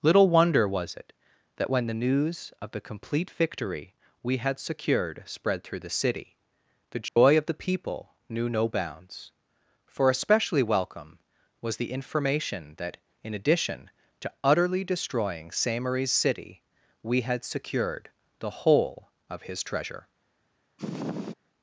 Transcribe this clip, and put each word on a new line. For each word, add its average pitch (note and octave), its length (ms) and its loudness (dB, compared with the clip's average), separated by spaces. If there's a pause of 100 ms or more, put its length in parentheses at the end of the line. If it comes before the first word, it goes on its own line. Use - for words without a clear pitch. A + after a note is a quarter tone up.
Little F#3 260 8
wonder E3 380 6
was F#2 280 -4
it - 180 -18 (440)
that - 120 0
when B2+ 160 0
the A2+ 80 -4
news C3+ 580 -2 (100)
of G#2 100 -10
the G#2+ 80 -6
complete D3 500 -6
victory F#2 640 -4 (280)
we B2+ 160 0
had C3+ 200 -2
secured G2+ 680 -2
spread F#2+ 360 -4
through - 180 -10
the E2+ 100 -10
city - 480 -4 (540)
the A#2+ 80 -4
joy C3 360 6
of D3+ 100 2
the D#3+ 80 -4
people - 600 -6 (140)
knew A#2 220 -2
no A2+ 180 2
bounds, F2 640 -6 (540)
for C3 240 2
especially E3+ 540 2
welcome F2+ 540 -2 (440)
was A#2 140 -4
the - 160 -4
information C3+ 880 -4
that, E2+ 200 -8 (240)
in A2 120 -6
addition G#2 560 0 (320)
to - 100 -6 (120)
utterly F3+ 400 2
destroying G2+ 680 -4
Samory's B2+ 640 -2
city - 500 -2 (400)
we A#2+ 200 2
had B2 220 -4
secured A2 680 -4 (280)
the G#2+ 140 -6
whole A2+ 580 2 (220)
of F2+ 120 -10
his F#2 200 -8
treasure. - 440 -6 (1600)